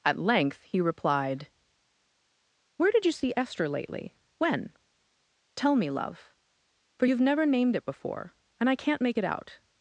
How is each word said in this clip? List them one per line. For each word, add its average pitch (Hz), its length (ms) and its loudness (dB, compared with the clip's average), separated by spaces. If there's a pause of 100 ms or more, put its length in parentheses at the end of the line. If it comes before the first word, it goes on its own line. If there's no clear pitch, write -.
At 147 140 0
length 165 460 0
he - 180 -2
replied, 143 640 -2 (1300)
"Where 370 140 4
did 415 140 2
you 339 60 4
see - 260 -4
Esther 240 320 -4
lately? - 460 -8 (220)
When? 294 360 -2 (800)
Tell 285 200 2
me, 185 140 2
love, - 440 -8 (640)
for - 80 2
you've 247 180 2
never 285 240 4
named 247 300 2
it - 100 -4
before, - 480 -8 (280)
and 240 80 2
I 269 60 2
can't 294 260 -2
make 247 180 0
it 202 80 0
out." - 340 -6 (220)